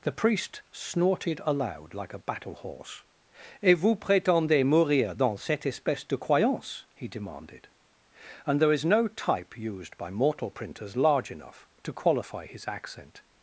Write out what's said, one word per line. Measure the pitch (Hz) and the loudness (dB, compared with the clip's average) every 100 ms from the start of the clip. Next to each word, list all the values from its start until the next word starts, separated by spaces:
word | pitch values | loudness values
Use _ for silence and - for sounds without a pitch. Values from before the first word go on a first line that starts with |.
The | - | -4
priest | - 226 214 - - _ | 0 2 2 -4 -14 _
snorted | - - 170 180 185 175 156 | -14 -4 2 2 2 -2 -2
aloud | - 143 117 78 80 | 0 0 -2 -6 -12
like | 98 95 | -10 -10
a | 107 | -8
battle | - 113 - | -8 -8 -10
horse. | 82 98 67 - - _ _ _ - - - | -10 -12 -12 -14 -18 _ _ _ -20 -20 0
"Et | 190 175 | 4 6
vous | 196 | 4
prétendez | 220 - 196 190 170 156 151 | 2 2 2 4 2 4 4
mourir | 131 156 151 143 107 | 6 6 6 4 2
dans | 90 127 101 | 2 0 0
cette | - 151 | -2 -2
espèce | 143 - - 143 - | -2 -4 -4 -4 -4
de | 127 | -6
croyance?" | - 147 226 240 - - - | 2 4 4 0 -6 -14 -16
he | _ 117 | _ -10
demanded; | 107 98 73 78 65 - _ _ _ _ _ - - | -8 -8 -10 -14 -18 -20 _ _ _ _ _ -20 -8
and | - 143 | -2 2
there | 151 | 4
is | 151 | 4
no | 156 214 233 | 4 2 2
type | - - 104 - - | -2 -2 -2 -4 -8
used | 110 98 87 - | -6 -6 -12 -10
by | 90 | -8
mortal | 98 139 147 110 | 0 0 0 -8
printers | - 95 - 104 | -8 -12 -10 -8
large | 107 151 143 110 | 2 4 2 0
enough | 82 64 - - _ | -12 -14 -20 -20 _
to | - | -10
qualify | - 175 135 - 95 82 | -2 0 0 -2 -12 -12
his | 113 | -12
accent. | - 101 - - 71 - _ _ | -10 -10 -12 -14 -16 -20 _ _